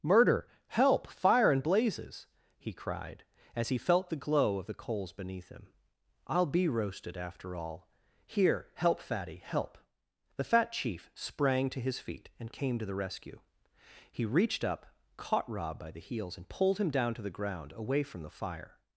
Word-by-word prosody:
"Murder! 205 +10 +7 0.2
Help! - - +5
Fire 245 -2 +6
and 135 -1 +3
blazes!" 200 - +1 0.3
he - - -7
cried, - - -7 0.3
as 115 -1 -1
he 130 - +2
felt 180 - +3
the 165 - -1
glow 145 -8 +2
of 95 - -7
the - - -7
coals 100 -5 -5
beneath 95 -2 -9
him. - - -17 0.5
"I'll 180 +2 +3
be 175 +4 +3
roasted, 105 -7 -3
after 90 0 -7
all! 80 +1 -8 0.3
Here; 200 -4 +2
help, 170 -1 +3
Fatty, - - -5
help!" - - -3 0.6
The - - -1
fat 230 0 +4
chief 120 - -4
sprang 135 -1 +1
to 130 - -5
his 130 0 -1
feet - - -10
and 115 0 -9
came 130 -4 -1
to 110 - -4
the 100 - -5
rescue. 95 -1 -6 0.7
He 115 - -2
reached 175 - +3
up, - - -4 0.2
caught - - -1
Rob - - -5
by 80 - -10
the 80 +1 -13
heels, 105 -7 -5
and 85 +1 -14
pulled 190 - +2
him 195 -8 +1
down 120 -4 +1
to 115 - -9
the 100 - -4
ground, 90 -6 -5
away 135 +6 0
from 90 - -11
the 75 - -10
fire. - - -8
120 Hz, 180 wpm, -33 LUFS, -, 0.7 s, Murder